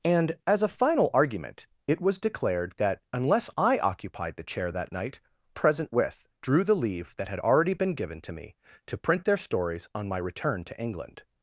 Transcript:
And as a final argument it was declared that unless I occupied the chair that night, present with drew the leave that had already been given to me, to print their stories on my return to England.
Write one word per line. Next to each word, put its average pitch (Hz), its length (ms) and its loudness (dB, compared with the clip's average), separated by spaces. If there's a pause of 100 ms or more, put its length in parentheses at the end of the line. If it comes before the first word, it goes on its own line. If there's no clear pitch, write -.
And 165 420 2
as 202 160 4
a - 140 -2
final 269 360 2
argument 107 540 0 (180)
it 147 160 0
was 185 160 2
declared 92 600 -2
that 98 260 0 (100)
unless 143 420 0
I 226 220 4
occupied 92 580 -4
the - 140 -12
chair 90 220 -2
that 87 200 -6
night, 98 280 -6 (320)
present 151 400 2
with 117 360 0 (140)
drew 156 220 2
the 208 100 4
leave 101 440 -2
that 98 100 -6
had 98 100 -6
already 160 380 2
been 190 180 -2
given 80 300 -6
to 92 100 -10
me, 78 240 -12 (300)
to 110 100 -6
print 175 280 0
their 202 120 4
stories 87 580 -2
on 104 140 -4
my 95 80 -2
return 90 480 -4
to - 180 -10
England. 90 400 -8 (200)